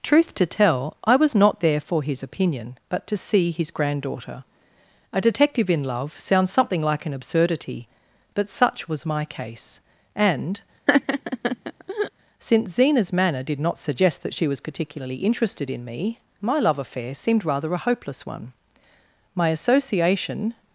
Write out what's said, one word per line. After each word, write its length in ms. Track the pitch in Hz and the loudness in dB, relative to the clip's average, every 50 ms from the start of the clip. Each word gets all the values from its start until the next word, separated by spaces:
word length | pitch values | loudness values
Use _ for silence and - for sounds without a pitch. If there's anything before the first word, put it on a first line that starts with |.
| - | 2
Truth 300 | - 294 320 330 - - | 4 4 4 4 2 0
to 120 | - 185 | -2 -2
tell, 500 | 160 - - 214 180 139 123 131 151 - _ - | -2 2 2 4 4 4 0 -2 -6 -8 _ 2
I 120 | 214 247 | 4 4
was 200 | 269 311 294 - | 6 4 4 6
not 240 | 202 202 208 - _ | 6 4 4 4 _
there 200 | - 160 147 151 | 0 0 0 0
for 220 | - - 180 156 | -2 -2 -2 -2
his 220 | 139 147 139 - - | 0 -2 -4 -6 -6
opinion, 540 | 131 - - 190 180 147 120 110 123 127 _ _ _ | -12 -2 0 0 0 0 -2 -8 -10 -12 _ _ _
but 160 | - - _ | -6 -6 _
to 100 | - 214 | -4 -4
see 360 | 190 - - - 196 175 170 | -4 -2 2 2 2 2 2
his 180 | 160 - 165 - | 0 -2 -4 -4
granddaughter. 720 | _ - 147 143 147 143 135 135 127 131 - - 123 127 - _ _ _ _ _ _ _ _ _ _ _ _ _ - | _ -2 0 0 0 -2 -4 -6 -8 -8 -10 -12 -14 -14 -14 _ _ _ _ _ _ _ _ _ _ _ _ _ -2
A 80 | 196 | 2
detective 480 | 190 - 196 - 285 294 - 254 208 175 | 2 2 4 4 2 2 2 -2 0 2
in 140 | 170 151 139 | 2 0 0
love 360 | 131 123 120 135 151 - - | -2 -4 -4 -4 -6 -8 -12
sounds 320 | - - 190 185 185 185 | -2 2 2 2 2 2
something 300 | - - - - 190 165 | 2 0 0 2 0 0
like 240 | 156 151 151 147 - | 0 0 -2 -2 -4
an 80 | 156 139 | -6 -6
absurdity, 760 | 131 127 - - 165 165 170 170 - - - 123 120 117 _ _ _ _ _ _ _ _ _ _ | -6 -8 -2 2 2 2 2 0 -4 -6 -8 -8 -10 -12 _ _ _ _ _ _ _ _ _ _
but 160 | 202 208 208 | -4 -4 -4
such 400 | - - 247 - - - - - | 0 2 2 2 2 -6 -8 -6
was 160 | 160 143 - | -6 -4 -4
my 200 | 156 151 151 151 | -4 -2 -2 -4
case, 540 | _ - - 123 110 117 - - - - - _ _ _ _ _ _ _ | _ -8 -10 -10 -10 -10 -14 -16 -16 -18 -20 _ _ _ _ _ _ _
and, 440 | - 208 202 151 127 131 160 202 - _ _ _ _ _ - - 269 - - 294 277 _ - - - - 233 247 _ _ - _ _ - - 415 440 415 - _ _ _ _ _ _ | 2 2 2 2 0 -2 -6 -6 -8 _ _ _ _ _ 2 2 2 2 0 -6 -6 _ -8 -10 -6 -4 -6 -6 _ _ -14 _ _ -14 -10 -4 -4 -4 -6 _ _ _ _ _ _
since 340 | - - 233 220 - 185 165 | 0 2 2 2 2 0 2
Zena's 380 | - 254 294 302 262 190 - | 2 4 4 4 2 2 2
manner 320 | 185 180 185 180 147 127 131 | 0 2 2 2 0 -2 -4
did 160 | 147 147 135 | -4 -4 0
not 200 | 147 170 - - | 0 -2 -2 -2
suggest 420 | - - 135 - 185 175 - - | -4 -4 2 4 4 2 2 0
that 140 | - - - | -8 -8 -2
she 120 | - 170 | 0 0
was 140 | 147 139 - | 0 0 -4
particularly 560 | - - - - 156 _ - 151 135 127 131 | -6 -10 -6 -6 -8 _ -8 -10 -8 -8 -6
interested 540 | 131 - 208 240 - 240 196 - - 143 127 | -2 0 0 2 2 0 -2 -2 -6 -6 -4
in 120 | 127 120 120 | -4 -6 -8
me, 360 | 120 117 127 170 226 226 _ _ _ _ _ 196 | -10 -8 -4 -4 -4 -6 _ _ _ _ _ -4
my 160 | 220 285 311 | -2 0 2
love 180 | 247 170 143 | 2 2 2
affair 380 | 143 127 - - 131 117 123 139 | 2 -4 -6 -8 -8 -8 -6 -10
seemed 280 | - - - 226 220 185 | -4 0 0 0 2 2
rather 300 | 160 139 139 151 156 175 | 0 -2 -2 -2 -2 -4
a 120 | 170 - | -2 0
hopeless 400 | 247 247 240 - - 139 - - | -2 -2 -2 -4 -10 -10 -10 -10
one. 280 | 131 113 107 - 123 _ _ _ _ _ _ _ _ _ _ _ _ _ _ _ _ _ | -10 -10 -10 -12 -14 _ _ _ _ _ _ _ _ _ _ _ _ _ _ _ _ _
My 140 | 185 170 160 | 0 2 2
association 1040 | 160 151 - - 254 277 - - 214 175 165 175 196 185 - - 127 - - 226 233 _ _ _ | 2 0 2 4 4 4 2 2 0 2 2 2 2 0 -2 -6 -6 -4 -4 -4 -6 _ _ _